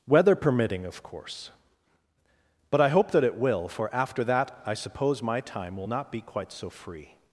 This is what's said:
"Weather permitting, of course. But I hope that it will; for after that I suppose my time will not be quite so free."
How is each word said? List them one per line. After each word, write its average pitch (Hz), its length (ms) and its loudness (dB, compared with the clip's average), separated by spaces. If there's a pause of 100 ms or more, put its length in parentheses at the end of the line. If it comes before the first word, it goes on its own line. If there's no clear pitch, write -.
"Weather 175 280 8
permitting, 113 500 0
of - 180 -12
course. - 480 -14 (1160)
But 147 120 4
I 143 80 6
hope 190 220 4
that 156 120 4
it 120 120 0
will; 110 320 0
for 110 260 -6
after 127 320 -2
that 127 400 -2
I 107 80 -4
suppose 135 480 -4
my 117 200 -4
time 95 360 -10
will 95 100 -8
not 123 260 -6
be 117 100 -8
quite - 300 -8
so - 180 -12
free." - 500 -18 (140)